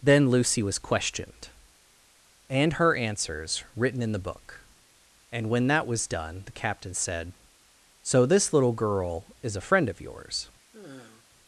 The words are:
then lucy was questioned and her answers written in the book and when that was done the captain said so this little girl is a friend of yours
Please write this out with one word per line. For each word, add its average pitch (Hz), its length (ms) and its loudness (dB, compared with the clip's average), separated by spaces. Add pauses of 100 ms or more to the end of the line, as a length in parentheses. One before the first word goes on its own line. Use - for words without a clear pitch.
then 143 260 8
lucy 123 340 2
was 98 160 -4
questioned - 680 -4 (1000)
and 143 220 2
her 165 220 4
answers 98 680 -4 (140)
written 123 240 0
in 110 100 -2
the 104 80 -2
book - 460 -12 (640)
and 113 180 -4
when 120 180 2
that 151 200 2
was 117 180 -2
done 85 400 -8
the - 60 -14
captain 98 420 -8
said 87 400 -6 (680)
so 127 240 4
this 190 260 2
little 131 220 4
girl 98 720 -2
is 107 120 -6
a 92 40 -4
friend 175 280 2
of 92 120 -8
yours - 500 -12 (1000)